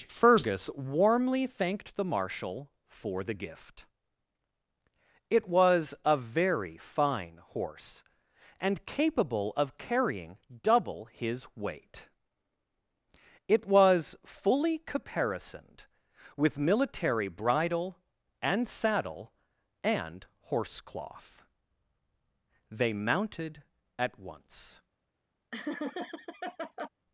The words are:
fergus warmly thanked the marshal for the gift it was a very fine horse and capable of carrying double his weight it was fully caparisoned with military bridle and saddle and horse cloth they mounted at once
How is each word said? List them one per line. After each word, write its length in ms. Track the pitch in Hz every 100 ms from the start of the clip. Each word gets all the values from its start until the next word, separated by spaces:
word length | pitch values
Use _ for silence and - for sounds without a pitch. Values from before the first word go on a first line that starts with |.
fergus 680 | - - 233 226 113 95 -
warmly 760 | 143 135 147 202 240 254 262 262
thanked 480 | - 180 202 -
the 100 | -
marshal 680 | 185 110 92 - 98 101 143 _
for 380 | _ - 110 92
the 100 | 92
gift 520 | 87 87 78 - - - _ _ _ _ _ _ _ _ _ _ _ _ _ _
it 180 | 233 185
was 460 | 175 180 180 151 -
a 140 | 151 147
very 600 | 117 123 185 147 90 82
fine 600 | - - 143 120 85 82
horse 640 | - - 85 76 - - _ _ _ _ - _
and 260 | 190 202
capable 680 | - - 311 277 160 110 101
of 220 | - 139 -
carrying 600 | - 240 226 101 82 92 _ 120
double 420 | 214 233 123 82
his 420 | 110 - 113 123 -
weight 540 | - 101 76 _ - - _ _ _ _ _ _ _ _ _ _ - - - -
it 180 | 214
was 500 | 190 196 190 180 151 -
fully 520 | - - 196 269 320 320
caparisoned 1080 | - 269 - 175 120 92 - 76 - - - _ _ _ - -
with 200 | 151 143
military 680 | 147 220 269 - 156 113 101
bridle 680 | 87 113 135 165 170 185 175 _ _ _ _
and 260 | 139 202 240
saddle 640 | - 220 208 95 78 117 _ _ _ _ _
and 420 | - 190 82 87 - _
horse 400 | - 127 107 -
cloth 640 | - - 73 - - - _ _ _ _ _ _ _ _ _ _ _ _ _
they 240 | 110 117
mounted 680 | 104 104 151 214 - 160 156 _ _ _ -
at 220 | 123 -
once 600 | 92 76 _ - - - _ _ _ _ _ _ _ 226 - 277 302 359 - 320 - - 233 - 311 - - _ _